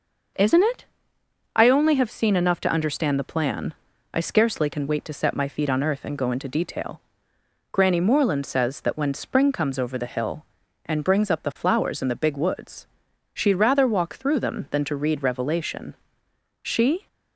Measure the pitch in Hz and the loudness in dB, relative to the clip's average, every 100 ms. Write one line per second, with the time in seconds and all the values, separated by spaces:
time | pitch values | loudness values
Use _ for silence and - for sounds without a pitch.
0 | _ _ _ - 214 339 427 508 - _ | _ _ _ 0 4 6 4 0 -16 _
1 | _ _ _ _ _ - 240 269 311 277 | _ _ _ _ _ 4 6 6 4 2
2 | 233 - 220 190 180 175 - 160 151 - | 0 0 0 2 2 0 0 0 -2 -2
3 | 147 139 139 160 147 95 143 - _ _ | 0 0 -2 -2 -2 -2 -6 -8 _ _
4 | _ - - - 226 - 147 - 143 151 | _ -6 0 2 2 0 -2 -2 -2 -4
5 | - 147 156 - 139 - 143 131 151 135 | -4 -2 -2 -2 -4 -2 0 0 0 -2
6 | - 139 123 123 135 160 175 - - - | -6 -2 -2 -2 -4 -4 -4 -6 -8 -10
7 | _ _ _ _ _ _ _ - 190 175 | _ _ _ _ _ _ _ 0 2 2
8 | 185 285 247 139 139 135 123 139 - - | 2 2 2 0 -2 0 -2 -2 -4 -2
9 | 143 139 - 262 277 262 143 135 123 127 | -4 -4 -2 2 2 0 -2 -2 -4 -4
10 | 120 - 107 151 _ _ _ _ - 156 | -4 -4 -4 -6 _ _ _ _ -4 -2
11 | 147 196 214 175 - - 175 220 - 135 | 2 2 2 0 -2 -2 0 0 0 -2
12 | 131 123 156 143 170 - - - - _ | -4 0 -2 0 -2 -4 -10 -18 -20 _
13 | _ _ _ - 208 185 220 277 262 208 | _ _ _ -2 0 4 2 4 2 2
14 | 170 - 269 294 131 - - 147 143 143 | -2 -4 -2 0 -2 -6 -4 -4 -2 -2
15 | 151 151 135 127 127 170 - - - - | -2 0 -2 -2 -2 -2 -4 -10 -12 -16
16 | _ _ _ _ _ _ - - 240 349 | _ _ _ _ _ _ -6 0 2 0
17 | _ _ _ | _ _ _